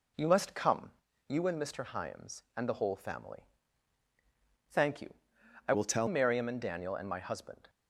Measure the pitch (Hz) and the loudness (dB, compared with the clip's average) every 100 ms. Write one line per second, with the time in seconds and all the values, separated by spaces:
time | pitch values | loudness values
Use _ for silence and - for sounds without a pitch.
0 | _ - 156 190 - - 165 - - _ | _ -4 4 4 4 0 2 2 0 _
1 | _ _ _ 147 180 160 143 - 123 110 | _ _ _ 0 0 0 -4 -6 -6 -6
2 | 80 50 - - _ - 120 113 104 95 | -6 -8 -14 -16 _ -4 -2 0 0 -2
3 | - 67 52 - _ _ _ _ _ _ | -6 -8 -10 -16 _ _ _ _ _ _
4 | _ _ _ _ _ _ _ - 147 139 | _ _ _ _ _ _ _ 2 2 2
5 | - - _ _ - - - 104 104 120 | -14 -16 _ _ -20 -8 2 2 2 2
6 | 113 160 127 120 120 123 110 87 90 98 | 2 4 2 2 -2 -4 -6 -6 -6 -6
7 | 98 92 90 113 - - - _ | -4 -8 -6 -8 -8 -18 -20 _